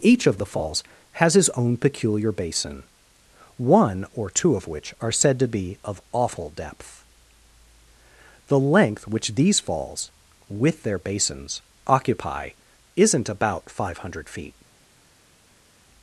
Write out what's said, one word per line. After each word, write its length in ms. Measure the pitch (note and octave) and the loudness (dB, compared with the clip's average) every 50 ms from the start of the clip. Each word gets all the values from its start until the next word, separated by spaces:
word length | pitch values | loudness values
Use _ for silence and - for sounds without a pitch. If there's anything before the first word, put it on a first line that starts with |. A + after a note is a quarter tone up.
Each 260 | - G#3 B3 A#3+ - | 8 6 6 6 6
of 100 | D3 G2+ | 2 2
the 80 | F#2 G2 | 2 -4
falls 380 | - - - D#2 D#2 D2+ - - - - - _ _ _ | -6 -4 -6 -4 -4 -4 -6 -8 -8 -20 -20 _ _ _
has 220 | - - E3+ D#3 | 2 2 6 6
his 140 | G3 F3 - | 4 4 4
own 280 | - B2 A#2+ A#2+ A#2+ | 0 0 0 0 0
peculiar 540 | - - C#3 - - - A2+ G#2 G#2 G#2+ A2 | 2 0 0 0 0 -2 0 0 0 0 -2
basin, 520 | G2 - F#2 E2 D#2+ - - D#2 C#2 C2+ C2+ _ _ _ _ _ _ _ _ _ _ _ - - _ | -2 -2 -6 -4 -4 -6 -6 -6 -10 -14 -18 _ _ _ _ _ _ _ _ _ _ _ -20 -20 _
one 480 | - B2 B2 E3+ A3 G3 A2+ F#2+ F#2+ G2 - - | -4 2 4 6 6 6 2 0 -4 -8 -8 -8
or 160 | A#2+ G#2+ F2+ | -8 -8 -4
two 260 | - - - F3 B2+ | -4 0 2 2 2
of 120 | F#2+ - | 0 -2
which 260 | E2+ D#2 D2 - - - _ | -8 -10 -10 -10 -14 -12 _
are 120 | A#2 A2+ | -6 -4
said 260 | A#2 - - D3 C3 B2 | 0 2 2 2 4 2
to 80 | C3 | 0
be 300 | A#2+ A2 G#2 F#2 F2+ G2 - - | -2 0 -4 -6 -6 -10 -10 -10
of 180 | - G2+ - _ _ | -10 -10 -10 _ _
awful 380 | - A#2+ B2 A2+ - - E2 D2+ | -2 -2 -2 -2 -2 -8 -12 -10
depth. 560 | D#2+ - - D2+ - _ - - - - _ _ _ _ _ _ _ _ _ _ _ _ _ _ _ _ _ _ _ _ _ _ - - - - - _ _ | -10 -12 -12 -12 -14 _ -20 -20 -20 -20 _ _ _ _ _ _ _ _ _ _ _ _ _ _ _ _ _ _ _ _ _ _ -20 -20 -20 -20 -20 _ _
The 120 | _ C#3+ C#3 | _ 2 2
length 480 | C3+ C#3 D#3 G#3 F#3+ A2 G#2+ - - | 4 4 6 4 4 4 0 -6 -6
which 280 | - A2 A2+ - - G#2 | -4 -4 -4 -4 -2 0
these 240 | A2+ C#3 G3 G3+ - | 2 2 4 2 0
falls 520 | - - F2 D2+ C2 C2+ - - - - _ _ _ _ _ _ _ _ | -2 -4 -6 -6 -6 -8 -10 -12 -12 -14 _ _ _ _ _ _ _ _
with 340 | G2+ G#2 B2 D#3 D#3 - - | -4 0 0 0 0 -2 -6
their 160 | A2 G2+ F2 | -6 -6 -4
basins 600 | - G2 G2+ G2+ - - D2 C2+ C#2 - - - _ _ _ _ _ | -6 -6 -4 -2 -2 -4 -4 -8 -12 -12 -12 -12 _ _ _ _ _
occupy 640 | - C3+ C3 - - A2+ - - D#2+ C#2 D2 C#2+ C2+ - _ _ _ _ _ _ _ _ | 0 0 2 2 -2 -4 -4 -4 -8 -8 -8 -10 -14 -16 _ _ _ _ _ _ _ _
isn't 340 | E3+ - - - C#3 G#2+ - | 2 2 4 4 0 -2 -4
about 400 | G#2 G2 A2+ G#2+ F#2+ E2 _ - | -4 -2 -2 -2 -2 -4 _ -12
five 300 | - - A2 F#2 E2 - | -8 -6 -6 -6 -6 -10
hundred 280 | - F2+ E2 E2 D2 | -12 -12 -12 -12 -14
feet. 280 | - - - D2+ C#2+ - _ _ _ _ _ _ _ _ _ _ _ _ _ _ _ _ _ _ _ _ _ _ _ _ _ _ _ _ _ | -12 -14 -14 -14 -14 -16 _ _ _ _ _ _ _ _ _ _ _ _ _ _ _ _ _ _ _ _ _ _ _ _ _ _ _ _ _